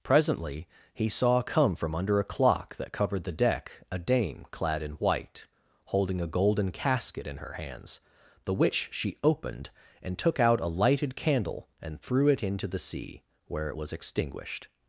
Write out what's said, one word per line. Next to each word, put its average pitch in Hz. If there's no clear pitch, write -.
Presently 107
he 113
saw 123
come 117
from 80
under 98
a 101
clock -
that -
covered 98
the 90
deck 92
a 92
dame 90
clad 78
in 73
white, -
holding 95
a 85
golden 98
casket -
in 71
her 69
hands, 65
the 98
which -
she -
opened 64
and 90
took -
out 117
a 85
lighted 131
candle 117
and 78
threw 135
it 139
into 98
the 90
sea, 58
where 78
it -
was 76
extinguished. -